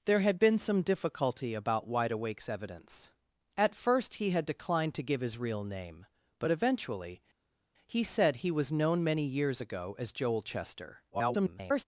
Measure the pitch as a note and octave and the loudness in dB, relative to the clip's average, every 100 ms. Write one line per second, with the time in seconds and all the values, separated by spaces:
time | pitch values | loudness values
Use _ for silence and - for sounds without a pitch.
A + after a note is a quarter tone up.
0 | - G#3 G3+ F#3 A3 A3 - G3+ F#3 F#3+ | 4 4 4 6 6 4 2 2 2 0
1 | D#3+ - C3 - B2 A2 G#2 A2+ G#2+ A#2+ | -2 0 0 0 -4 -2 0 0 0 0
2 | A#2 A2 A2+ G#2+ - G#2 G2+ F2 - - | 2 0 -4 -6 -8 -8 -8 -12 -16 -20
3 | - _ _ _ _ - G#3 - - B3+ | -20 _ _ _ _ 0 0 0 0 0
4 | - - G3+ F3 D#3 D3 - E3 D#3+ - | 0 -4 0 0 -2 -6 -2 0 0 -4
5 | B2+ C3+ B2 A#2 A#2+ G#2+ G2+ G2 F2 D#2+ | -2 -2 -2 -4 -4 -2 -4 -6 -10 -14
6 | F#2 _ _ _ D3+ E3 A#3+ C4 - G2+ | -20 _ _ _ 0 2 2 0 -4 -6
7 | F2 F2+ _ _ _ _ _ _ _ A#3 | -8 -14 _ _ _ _ _ _ _ -4
8 | A3+ - F3 B2 F3+ D3+ C#3 D3+ D#3 F3 | -2 4 4 4 -2 0 0 2 2 2
9 | E3 D#3 D3 C3+ C#3+ B2+ G#2+ F#2+ F2+ G#2 | 2 2 0 0 0 -2 -6 -6 -6 -6
10 | A#2 - B2 A2+ - G#2 E2+ - D#2+ - | -8 -2 0 0 -2 -6 -6 -12 -16 -18
11 | _ - A#2+ A3+ F#3+ - F3+ C#4 | _ -2 0 2 0 -2 -2 -2